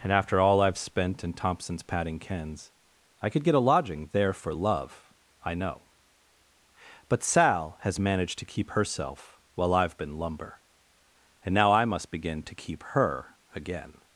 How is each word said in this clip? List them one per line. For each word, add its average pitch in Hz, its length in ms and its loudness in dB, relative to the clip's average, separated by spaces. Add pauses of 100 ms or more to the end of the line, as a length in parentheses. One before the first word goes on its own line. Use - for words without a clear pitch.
And 98 80 0
after 98 280 4
all 98 220 6
I've 95 160 2
spent - 460 -4
in 87 100 -4
Thompson's 87 500 -4
padding 82 360 -4
kens, 78 520 -10 (500)
I 107 80 -2
could 147 140 -2
get 156 120 2
a 139 40 6
lodging 120 480 2
there 101 260 2
for 120 200 -6
love, 82 600 -4 (300)
I 85 100 -4
know. 87 300 -6 (1200)
But - 160 0
Sal 95 580 2
has 101 180 -2
managed 95 400 0
to - 60 -10
keep - 260 -6
herself - 680 -4 (140)
while 90 200 2
I've 90 240 2
been 76 200 -8
lumber; 82 440 -8 (840)
and 92 100 -2
now 101 180 6
I 110 140 6
must 101 240 -4
begin 80 340 -6
to - 120 -16
keep - 280 -10
her 78 520 -2 (180)
again. 85 480 -10 (140)